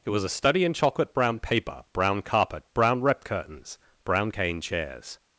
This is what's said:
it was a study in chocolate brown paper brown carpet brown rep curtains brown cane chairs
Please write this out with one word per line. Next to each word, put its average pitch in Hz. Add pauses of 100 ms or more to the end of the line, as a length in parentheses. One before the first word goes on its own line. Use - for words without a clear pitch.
it -
was 104
a 92
study 170
in 170
chocolate -
brown 117
paper 82
brown 98
carpet 95 (100)
brown 120
rep 135
curtains 76 (260)
brown 101
cane 87
chairs 78 (180)